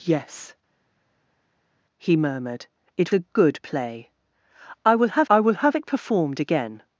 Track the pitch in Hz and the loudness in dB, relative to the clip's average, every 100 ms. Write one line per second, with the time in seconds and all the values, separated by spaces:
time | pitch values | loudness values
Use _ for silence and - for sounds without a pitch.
0 | 175 151 - - - _ _ _ _ _ | -2 -4 -4 -20 -20 _ _ _ _ _
1 | _ _ _ _ _ _ _ _ _ _ | _ _ _ _ _ _ _ _ _ _
2 | - 165 147 135 123 120 - _ _ - | 0 0 0 -4 -10 -12 -14 _ _ -4
3 | 175 196 - - 156 143 - 147 120 117 | 0 -2 -2 2 2 2 -8 -8 -8 -12
4 | 120 _ _ _ _ _ - - 220 226 | -20 _ _ _ _ _ -20 -2 2 4
5 | 233 294 311 214 220 202 294 302 - 262 | 2 2 4 4 4 2 0 0 -4 -8
6 | - 208 151 139 147 160 113 110 _ | -2 -2 -2 -4 -2 -2 -4 -12 _